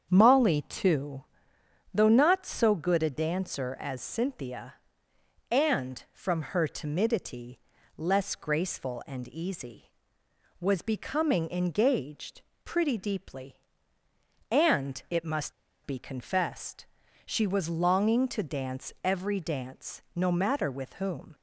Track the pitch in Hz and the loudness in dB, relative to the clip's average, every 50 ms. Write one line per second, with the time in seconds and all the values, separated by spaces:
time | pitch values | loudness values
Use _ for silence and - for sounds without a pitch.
0 | _ _ 180 190 214 247 269 269 247 202 156 147 - _ - - - 190 165 135 | _ _ 6 8 10 10 8 8 6 4 2 2 -2 _ -10 0 2 2 2 2
1 | 143 147 139 131 - _ _ _ _ _ _ _ _ _ _ _ _ - - 185 | 0 -6 -10 -10 -12 _ _ _ _ _ _ _ _ _ _ _ _ -4 2 4
2 | 214 220 226 247 285 330 381 370 - - - - 240 214 214 170 139 175 175 160 | 6 6 8 6 6 6 4 2 0 -12 -2 2 2 2 2 2 2 0 2 2
3 | 160 156 127 - 160 160 175 190 190 - - - 131 127 131 - - 143 135 127 | 2 0 0 -2 -2 -2 0 -2 -4 -4 -6 -6 -4 -6 -6 -6 -6 -6 -6 -6
4 | - - - - 240 277 - - 139 123 123 110 113 131 - _ _ _ _ _ | -8 -8 -4 -2 -2 -2 -2 -6 -8 -8 -8 -10 -12 -14 -18 _ _ _ _ _
5 | _ _ _ _ _ _ _ _ _ _ 233 269 311 311 262 151 127 254 254 - | _ _ _ _ _ _ _ _ _ _ 0 2 2 2 0 0 -2 -6 -8 -12
6 | - _ _ - - 190 175 160 143 - - 180 165 151 - - - 147 147 170 | -14 _ _ -8 -4 -2 -2 -2 -4 -2 0 0 0 0 -2 -6 -6 -4 0 0
7 | 208 226 240 185 - - - 123 120 120 120 _ _ _ _ _ _ _ _ - | 0 2 0 -2 -2 -8 -12 -10 -12 -12 -16 _ _ _ _ _ _ _ _ -6
8 | 156 175 190 202 190 - - - - - 151 156 185 - - - - 131 123 120 | 0 2 2 2 0 -2 -10 -8 -4 -2 0 0 0 -2 -6 -6 -6 -6 -6 -6
9 | - - 139 127 123 - - 160 170 185 185 - - 120 113 139 _ _ _ _ | -8 -8 -8 -8 -8 -8 -8 -6 -6 -6 -6 -8 -10 -14 -14 -16 _ _ _ _
10 | _ _ _ _ _ _ _ _ _ _ _ _ 175 190 202 180 - - 214 - | _ _ _ _ _ _ _ _ _ _ _ _ 0 0 0 0 0 -2 -2 -2
11 | - - - 294 320 311 247 175 160 - 180 180 180 175 147 - 226 269 277 170 | -4 -4 -2 0 2 2 2 2 0 -2 -2 -2 -2 0 2 4 4 4 4 2
12 | 127 147 147 - - - _ - _ _ _ _ _ - - 339 339 294 247 196 | -2 -6 -12 -14 -16 -16 _ -20 _ _ _ _ _ -4 -2 0 0 2 0 -2
13 | - 208 202 185 _ - - 131 131 139 - _ _ _ _ _ _ _ _ _ | -2 -4 -4 -4 _ -10 -12 -12 -12 -14 -16 _ _ _ _ _ _ _ _ _
14 | _ _ _ _ _ _ _ _ _ _ 220 277 339 330 214 143 135 139 131 - | _ _ _ _ _ _ _ _ _ _ 2 4 4 4 4 2 0 -4 -6 -8
15 | - _ 170 170 - 165 160 151 - - _ _ _ _ _ _ _ - 139 127 | -8 _ -4 -2 -2 -2 -4 -4 -4 -6 _ _ _ _ _ _ _ -6 -6 -6
16 | - - 135 127 - - - 185 175 135 131 - - - - - - _ _ _ | -6 -8 -8 -8 -6 -2 0 0 0 0 -4 -8 -14 -14 -14 -16 -20 _ _ _
17 | _ _ _ _ _ - - - 220 190 185 202 165 165 170 160 175 175 185 196 | _ _ _ _ _ -8 -2 -2 0 0 0 -2 -2 -2 -2 0 2 2 2 4
18 | 208 220 226 247 262 254 - - 180 139 - 139 131 131 127 127 - - - _ | 4 2 2 2 2 0 -2 -4 -4 -4 -4 -4 -4 -4 -6 -6 -8 -12 -14 _
19 | - 185 196 180 185 208 208 196 160 - 151 135 123 127 135 _ - - - - | -2 -2 -2 -2 -2 -2 -2 -2 -2 -2 -4 -4 -4 -8 -12 _ -16 -16 -16 -16
20 | _ _ _ 175 185 185 175 175 190 214 269 - 190 143 123 139 135 - - - | _ _ _ -2 0 2 2 2 0 0 0 0 -2 -2 -2 -4 -8 -10 -6 -6
21 | 190 196 170 139 151 - - _ | -4 -4 -4 -6 -10 -14 -20 _